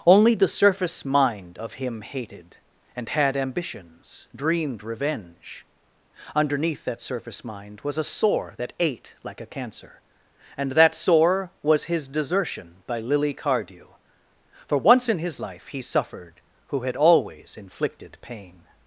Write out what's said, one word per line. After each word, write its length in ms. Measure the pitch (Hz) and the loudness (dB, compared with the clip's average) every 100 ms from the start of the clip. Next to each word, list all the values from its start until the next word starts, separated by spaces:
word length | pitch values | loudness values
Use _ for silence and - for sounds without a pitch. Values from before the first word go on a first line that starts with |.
Only 280 | 170 196 214 | 8 8 8
the 140 | 208 185 | 4 2
surface 580 | - 202 185 175 - | 6 4 4 0 0
mind 540 | 139 143 131 104 87 87 | 0 2 2 -2 -12 -10
of 160 | 110 | -10
him 260 | - 131 113 | -6 -6 -6
hated, 580 | 101 135 113 98 85 - _ _ _ - | -8 -8 -8 -12 -18 -20 _ _ _ -10
and 140 | 113 | -4
had 260 | 156 139 131 | 0 0 0
ambitions, 920 | 131 127 170 104 85 - - - - | -2 -4 -6 -10 -16 -18 -14 -14 -14
dreamed 480 | 113 147 170 151 113 | -4 -2 0 -2 -6
revenge. 840 | 110 113 143 135 90 85 - - _ _ _ _ _ - - | -8 -4 -4 -4 -10 -18 -16 -16 _ _ _ _ _ -20 -6
Underneath 520 | 156 151 139 165 143 - | -2 0 0 -2 -2 -6
that 160 | 117 | -6
surface 420 | - 123 113 104 | -4 -6 -4 -6
mind 380 | 113 104 104 104 | -6 -10 -12 -8
was 160 | 147 143 | -4 0
a 60 | |
sore 520 | 151 - 214 147 90 98 | 2 4 2 2 -4 -8
that 160 | 123 - | -10 -2
ate 380 | 170 123 - - | -2 -2 -12 -12
like 160 | - 101 | -14 -12
a 60 | 113 | -10
cancer, 560 | 139 120 - - - _ _ _ _ - - | -8 -8 -8 -12 -20 _ _ _ _ -16 -4
and 160 | 139 | 0
that 220 | 131 160 | 4 6
sore 580 | - - 165 165 190 180 _ | 6 4 6 4 2 -4 _
was 200 | 147 151 | 2 2
his 220 | - 170 135 | 2 -2 -2
desertion 760 | 143 135 185 170 - 85 90 - | -4 0 0 -2 -6 -12 -18 -8
by 140 | 120 | -6
Lily 340 | 113 143 147 | 0 0 0
Cardew. 540 | 139 147 123 98 87 78 _ _ _ _ _ _ - - | -2 0 0 -2 -14 -20 _ _ _ _ _ _ -20 -2
For 100 | 143 | 2
once 300 | 139 247 - | 6 6 4
in 100 | 185 | 0
his 220 | 170 143 | -2 -4
life 280 | 104 90 - | -8 -10 -10
he 140 | 135 | -6
suffered, 600 | - 156 120 104 85 - _ _ _ | 0 -2 -2 -12 -16 -20 _ _ _
who 140 | 139 | -4
had 140 | 127 123 | -4 4
always 600 | 156 160 104 78 69 - | 6 6 2 -12 -12 -12
inflicted 600 | 98 - 143 - 87 - | -12 -4 -4 -4 -18 -18
pain. 460 | - 113 92 87 87 _ | -14 -14 -14 -20 _ _